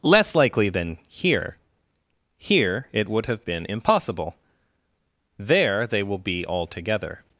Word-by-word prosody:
"Less 210 -3 +6
likely 115 -9 +4
than 85 -3 -4
here! - - -1 0.8
Here - - +2
it 105 -2 0
would 110 +1 -2
have 115 -3 -5
been 85 -1 -5
impossible. 105 +5 -1 1.0
There 100 +2 +3
they 100 -3 -1
will 100 0 -4
be 90 -2 -4
all 90 -2 -3
together." 100 +6 -6
100 Hz, 130 wpm, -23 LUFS, 90-110 Hz, 1.0 s, Less